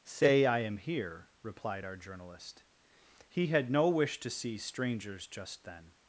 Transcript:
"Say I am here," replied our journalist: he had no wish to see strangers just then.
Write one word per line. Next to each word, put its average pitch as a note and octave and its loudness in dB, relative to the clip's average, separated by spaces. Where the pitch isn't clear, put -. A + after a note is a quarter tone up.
"Say C#3 6
I A#2+ 4
am G#2+ -2
here," F#2+ -6
replied G2 -8
our F#2+ -8
journalist: F2+ -16
he F3 0
had D3 2
no D3 6
wish D#3 2
to B2 -6
see A2+ -6
strangers G#2 -4
just - -12
then. E2+ -16